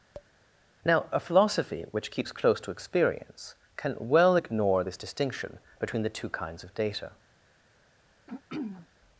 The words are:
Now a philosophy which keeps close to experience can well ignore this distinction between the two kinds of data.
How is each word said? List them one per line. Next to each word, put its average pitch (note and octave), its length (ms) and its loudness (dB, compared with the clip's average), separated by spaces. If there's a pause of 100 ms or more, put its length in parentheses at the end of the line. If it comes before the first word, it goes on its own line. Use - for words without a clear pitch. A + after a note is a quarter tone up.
(840)
Now E3 280 4
a C#3 80 0
philosophy F3 720 2
which - 180 -4
keeps - 220 -4
close - 280 2
to - 100 -10
experience - 840 -2 (220)
can C#3 220 -4
well E3+ 380 6
ignore G#2+ 480 4
this F2+ 140 -4
distinction - 640 -6 (200)
between A2+ 240 -2
the G#2+ 60 0
two - 200 -6
kinds E2+ 340 -8
of F#2 120 -18
data. G#2+ 360 -4 (2000)